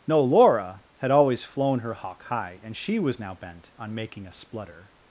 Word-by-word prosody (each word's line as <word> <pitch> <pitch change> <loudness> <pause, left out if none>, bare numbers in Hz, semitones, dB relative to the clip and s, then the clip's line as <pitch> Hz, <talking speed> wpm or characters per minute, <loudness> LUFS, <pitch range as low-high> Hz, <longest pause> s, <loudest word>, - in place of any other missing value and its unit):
No, 155 -1 +4
Laura 125 - +4 0.2
had 130 0 -3
always 140 -4 +4
flown 135 -2 -2
her 115 -1 -8
hawk - - -14
high, 90 +1 -7
and 110 0 -14
she 210 - -3
was 130 - -2
now 95 -3 -11
bent 85 -1 -19
on 110 -1 -11
making 110 -3 -11
a 90 - -21
splutter. - - -14
115 Hz, 200 wpm, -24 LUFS, 95-135 Hz, 0.2 s, No